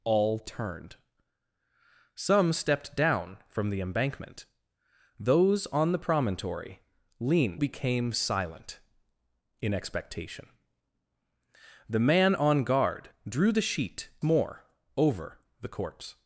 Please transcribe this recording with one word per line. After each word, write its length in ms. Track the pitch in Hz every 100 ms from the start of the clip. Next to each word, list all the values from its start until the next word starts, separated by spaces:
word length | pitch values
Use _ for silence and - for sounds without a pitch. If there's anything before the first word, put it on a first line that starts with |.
All 360 | 113 110 107 110
turned. 560 | - - 107 82 92 - _ _ _ _ _ _ _ _ _ _ _
Some 380 | - - 202 170
stepped 440 | 165 - 143 -
down 440 | - 160 113 87 98 _
from 240 | - 101
the 100 | 98
embankment. 640 | 92 101 139 - - - - _ _ _ _ _ _ _
Those 480 | 107 156 190 202 -
on 260 | 147 165
the 60 | 175
promontory 840 | - 156 117 92 92 85 85 98 _ _ _ _
leaned 420 | 120 170 113
became 580 | 85 147 - 131 123 120
silent, 680 | 110 - 98 87 80 - - _ _ _ _ _ _ _ _
in 120 | 110
expectation. 760 | 98 - 85 - - 85 - - _ _ _ _ _ _ _ _ _ _ _ - - -
The 100 | 110
man 360 | 120 175 190
on 280 | 190 147 147
guard 460 | 120 131 101 85 - _ -
drew 240 | 123 202
the 100 | 220
sheet 480 | - - 107 - - _
more 440 | 151 160 90 - _ _ _ -
over 420 | 156 101 78 - _ _
the 60 | -
corpse. 460 | - 87 - - -